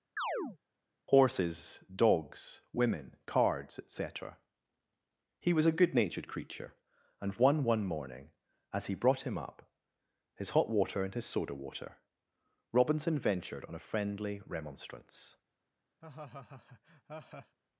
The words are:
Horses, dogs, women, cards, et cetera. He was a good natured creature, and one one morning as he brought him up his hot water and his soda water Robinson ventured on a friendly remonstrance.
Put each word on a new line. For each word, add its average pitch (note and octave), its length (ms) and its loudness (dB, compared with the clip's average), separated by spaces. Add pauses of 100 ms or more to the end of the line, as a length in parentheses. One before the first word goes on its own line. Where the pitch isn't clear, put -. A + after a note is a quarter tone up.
(1080)
Horses, B2 720 4 (120)
dogs, F#2+ 640 2 (100)
women, G2 440 -2 (100)
cards, E2+ 540 0
et - 100 -16
cetera. - 480 -8 (1040)
He F3 140 2
was D#3 100 4
a D#3+ 80 6
good D#3+ 220 2
natured F#2+ 340 2
creature, - 460 -8 (440)
and G2 180 -4
one C#3+ 280 4
one A2+ 220 2
morning C#2+ 460 -6 (420)
as G2+ 140 -2
he F#2+ 140 -2
brought B2+ 240 4
him A2 120 -2
up - 320 -10 (640)
his - 160 -4
hot - 180 4
water G2+ 360 2
and G2 100 -6
his A#2 100 -2
soda D2+ 300 -2
water - 460 -10 (720)
Robinson D3 460 2
ventured F2+ 460 -2
on E2 100 -10
a E2 120 -12
friendly G#2 580 -4
remonstrance. - 960 -10 (2500)